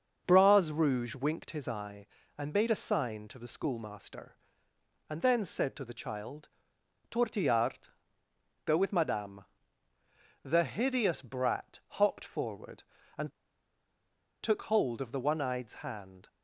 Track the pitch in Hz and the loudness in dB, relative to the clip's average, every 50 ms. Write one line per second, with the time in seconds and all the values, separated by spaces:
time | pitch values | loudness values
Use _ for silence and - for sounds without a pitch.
0 | _ _ _ _ _ - 180 185 190 196 208 202 175 156 151 156 160 143 131 123 | _ _ _ _ _ 6 6 8 10 10 8 8 6 2 0 2 2 4 2 0
1 | 120 117 117 123 131 151 160 180 - - - 151 127 131 113 104 104 104 101 101 | -2 -4 -6 -2 -2 -2 -2 -2 -8 -8 -8 -6 -4 -4 -4 -4 -6 -8 -10 -14
2 | 101 _ _ _ _ _ _ - 143 147 147 202 226 226 220 - - - 214 160 | -16 _ _ _ _ _ _ -8 -6 -2 0 0 2 2 0 0 2 0 0 0
3 | 131 117 110 107 107 104 - 123 113 120 - - - 131 123 117 110 107 104 101 | 0 -2 -4 -6 -10 -12 -12 -12 -10 -10 -8 -4 -2 -2 -2 -2 -6 -8 -10 -10
4 | - - - - - - - _ _ _ _ _ _ _ _ _ _ _ _ _ | -12 -12 -12 -12 -14 -14 -20 _ _ _ _ _ _ _ _ _ _ _ _ _
5 | _ _ 151 165 - 254 247 233 202 - - - 147 135 - - 131 113 120 - | _ _ -6 0 2 2 2 2 0 -4 -2 -2 -2 -2 -2 -6 -10 -10 -10 -8
6 | - 131 110 104 104 117 143 151 - _ _ _ _ _ _ _ _ _ _ _ | -6 -6 -4 -4 -6 -8 -10 -12 -16 _ _ _ _ _ _ _ _ _ _ _
7 | _ _ - 233 240 240 - 214 170 135 117 113 117 135 - - - - _ _ | _ _ 0 0 0 0 0 0 2 4 4 4 2 0 -2 -8 -20 -20 _ _
8 | _ _ _ _ _ _ _ _ _ _ _ _ _ - 151 170 190 190 196 180 | _ _ _ _ _ _ _ _ _ _ _ _ _ 0 2 2 2 2 2 0
9 | 160 127 113 107 104 98 98 98 95 _ _ _ _ _ _ _ _ _ _ _ | 2 2 0 -2 -4 -6 -10 -14 -18 _ _ _ _ _ _ _ _ _ _ _
10 | _ _ _ _ _ _ _ _ _ 135 143 170 160 120 113 170 247 269 240 247 | _ _ _ _ _ _ _ _ _ 2 2 2 2 2 0 0 0 0 2 2
11 | 233 185 143 - - 110 135 127 127 123 107 - - _ - - _ _ - - | 2 2 0 0 -8 -8 -2 2 2 2 2 0 -4 _ -20 -20 _ _ 2 4
12 | 202 202 - - - - - 160 131 113 104 101 107 - - - - _ _ _ | 4 4 4 -4 -16 -8 -4 -4 -4 -4 -4 -8 -10 -14 -14 -16 -18 _ _ _
13 | _ _ _ - 151 147 _ _ _ _ _ _ _ _ _ _ _ _ _ _ | _ _ _ -6 -6 -6 _ _ _ _ _ _ _ _ _ _ _ _ _ _
14 | _ _ _ _ _ _ _ _ - - 214 - - - 226 220 151 123 117 113 | _ _ _ _ _ _ _ _ 0 0 0 0 0 2 2 2 4 2 -2 -4
15 | 135 113 123 135 120 143 156 160 143 127 127 127 123 117 - - - 139 113 104 | -6 -4 -4 -2 0 0 0 2 0 -2 -2 -2 -4 -8 -12 -10 -8 -8 -8 -8
16 | 98 95 95 92 90 _ _ _ | -10 -14 -18 -20 -20 _ _ _